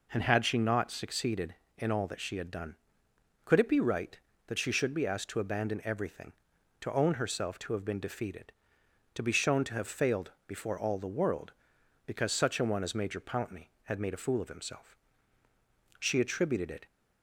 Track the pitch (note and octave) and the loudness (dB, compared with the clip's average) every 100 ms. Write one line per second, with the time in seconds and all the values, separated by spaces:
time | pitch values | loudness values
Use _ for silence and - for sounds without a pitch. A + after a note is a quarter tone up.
0 | _ A#2+ - A#2 - B2 A2 A#2+ A2+ - | _ -2 4 4 6 2 4 4 2 -6
1 | G#2+ - B2+ G2+ E2 - _ - A2+ G#2+ | -6 -2 -2 -2 -4 -8 _ -6 -2 0
2 | F#2+ - - F#2+ F2 F2+ D#2+ - _ _ | -2 -6 -6 -6 -6 -8 -8 -12 _ _
3 | _ _ _ _ - E3 A#3 D4 C#3 F2+ | _ _ _ _ 6 6 8 4 4 2
4 | - - _ _ - A2+ - - C3+ D3+ | -2 -12 _ _ -6 -4 0 0 0 0
5 | A2 G2 - A#2 G2 G#2 A2 G#2 A2 G#2+ | 0 0 -2 -4 -2 0 0 -2 -2 -4
6 | F#2+ - - _ _ _ _ _ - C3+ | -4 -8 -18 _ _ _ _ _ -2 2
7 | D#3 B2+ A2+ - F2 - - A2 G2+ G2+ | 2 2 -2 -2 -4 -4 -4 -2 -2 -4
8 | G2 - G#2+ F2 - _ _ _ _ _ | -4 -4 -6 -6 -16 _ _ _ _ _
9 | _ - A#2 A2 - C#3 B2+ A2+ G2 - | _ -2 2 4 4 4 2 -2 -4 0
10 | C3+ G#2 F2+ _ - G2 A2 G2 G#2+ G2+ | 2 2 -2 _ -14 -8 -4 -2 0 0
11 | F#2+ A2+ F#3 E2 - _ _ _ _ _ | -2 0 0 0 -6 _ _ _ _ _
12 | - G#2+ A2+ - C3+ - A#2+ G2+ F2+ A2 | -10 -2 0 2 2 2 0 2 0 -2
13 | G2 F#2 - B2 A2+ F2+ - _ - G2+ | -2 -4 -4 -4 -4 -8 -18 _ -8 -4
14 | G2+ F#2 - B2+ F#2 D2 - - - _ | -4 -2 0 0 -2 -8 -10 -12 -18 _
15 | _ _ _ _ _ _ _ _ _ _ | _ _ _ _ _ _ _ _ _ _
16 | - C3+ B2 - E3+ A2+ E2 D2+ - _ | 0 2 2 0 0 2 -2 -6 -14 _
17 | _ _ | _ _